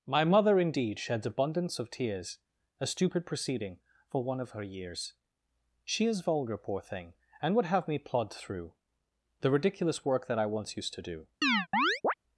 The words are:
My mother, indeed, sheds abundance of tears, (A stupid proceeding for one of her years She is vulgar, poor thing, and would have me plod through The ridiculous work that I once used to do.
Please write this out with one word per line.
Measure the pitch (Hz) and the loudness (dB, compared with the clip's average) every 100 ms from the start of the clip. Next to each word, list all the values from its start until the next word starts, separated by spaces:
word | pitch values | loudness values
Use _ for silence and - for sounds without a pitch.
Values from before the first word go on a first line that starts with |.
| - | 2
My | 139 | 4
mother, | 160 202 208 190 | 6 8 8 6
indeed, | 175 143 117 101 | 4 2 -2 -2
sheds | - 120 117 | -2 -2 0
abundance | 110 143 160 175 - | 0 0 0 -2 -4
of | 120 | -8
tears, | - 120 98 90 - _ _ _ _ | -4 -2 -2 -8 -14 _ _ _ _
(A | 131 | -6
stupid | - 180 175 | 0 2 0
proceeding | 170 151 - 127 101 87 _ _ _ | -4 -6 -2 -2 -4 -8 _ _ _
for | 139 | -4
one | 123 131 | -2 -4
of | 120 | -4
her | 110 | -6
years | 101 95 90 85 - _ _ _ _ _ _ _ | -8 -8 -8 -8 -12 _ _ _ _ _ _ _
She | - - 226 | -6 0 0
is | 208 | 0
vulgar, | 170 156 120 104 | 0 0 0 -4
poor | - 98 | -4 -4
thing, | - 95 85 - _ - | -4 -10 -10 -20 _ -4
and | 151 | 2
would | 220 175 | 2 4
have | 190 165 | 0 0
me | 147 | -4
plod | - 123 110 | 0 -2 -2
through | - - 95 85 _ _ _ _ _ _ _ | -8 -8 -6 -6 _ _ _ _ _ _ _
The | 135 | 2
ridiculous | 143 196 - 170 - - | 4 2 0 -2 0 0
work | 123 - | 0 2
that | 113 | 0
I | 107 | 2
once | 107 98 - | 0 -4 -8
used | - | -8
to | - | -8
do. | 90 80 85 _ 277 220 185 - - 554 - - _ | -8 -10 -12 _ 0 0 0 0 2 2 -2 -4 _